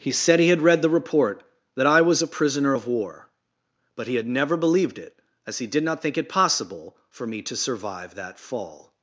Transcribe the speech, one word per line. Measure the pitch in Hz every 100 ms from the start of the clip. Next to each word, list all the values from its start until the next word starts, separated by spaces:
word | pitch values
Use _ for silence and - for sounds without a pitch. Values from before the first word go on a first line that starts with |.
He | 135
said | - - 165
he | 170
had | 175
read | 160 165
the | 156
report | 165 - 156 113 98 _ _ _
that | -
I | 139 156
was | 170 160
a | 160
prisoner | - 151 139 139
of | 131 113
war, | 120 95 76 - _ _ _ _ _ _ -
but | 117
he |
had | 120 113
never | 127 147
believed | 170 165 180 156 -
it, | 82 _ _ _
as | - -
he | 117
did | 147
not | 160 156
think | 156 160
it | -
possible | 190 180 - 92 85 82 _ _
for | - 117
me | 110
to | - -
survive | - 113 104 92 90
that | 101 92 -
fall. | - 123 87 76 - _